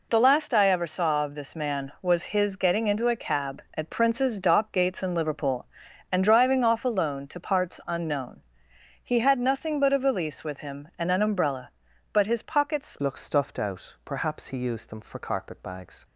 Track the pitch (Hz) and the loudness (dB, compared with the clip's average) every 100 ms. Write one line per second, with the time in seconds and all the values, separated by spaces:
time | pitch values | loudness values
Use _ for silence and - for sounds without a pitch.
0 | _ 226 247 294 - 226 196 180 170 - | _ 4 6 4 2 4 4 2 0 0
1 | 165 151 147 147 139 160 147 143 135 - | 0 2 -2 -6 -10 -6 -4 -4 -6 -6
2 | 180 175 - 208 208 190 180 196 226 208 | 0 0 0 0 0 0 0 2 0 0
3 | 240 233 - 147 139 139 _ - 156 - | 0 -2 -2 -2 -2 -8 _ -8 -8 0
4 | 233 226 262 208 175 180 214 185 180 185 | 2 2 0 0 2 2 2 0 0 0
5 | 185 170 156 151 139 127 - - - - | -2 0 -2 0 -2 -2 -6 -20 -20 -20
6 | _ 185 190 220 262 262 240 220 254 208 | _ 0 4 6 6 4 2 2 0 0
7 | 156 139 139 175 - 190 185 - - 170 | 0 -2 -8 -12 -2 0 0 -4 -4 -4
8 | 165 143 127 - _ _ _ - - _ | -2 -2 -6 -14 _ _ _ -20 -20 _
9 | - 240 247 262 247 269 320 294 277 269 | -2 2 4 2 2 0 -2 0 2 2
10 | 269 220 156 - 156 143 147 139 147 - | 2 0 -4 -4 -8 -6 -8 -10 -12 -4
11 | 175 185 214 190 151 131 127 _ _ _ | 0 2 2 2 0 -2 -10 _ _ _
12 | _ 208 202 233 - 294 285 294 - - | _ 0 2 -2 0 -2 0 -4 -4 -2
13 | 139 - - 147 135 - 107 95 - - | -4 -4 0 0 0 -4 -4 -6 -12 -18
14 | - 135 160 - - 131 123 113 - 110 | -8 -4 -4 -4 -8 -4 -4 -4 -8 -12
15 | - - - 98 - - 98 92 90 - | -10 -12 -4 -4 -4 -12 -10 -10 -12 -16
16 | - | -16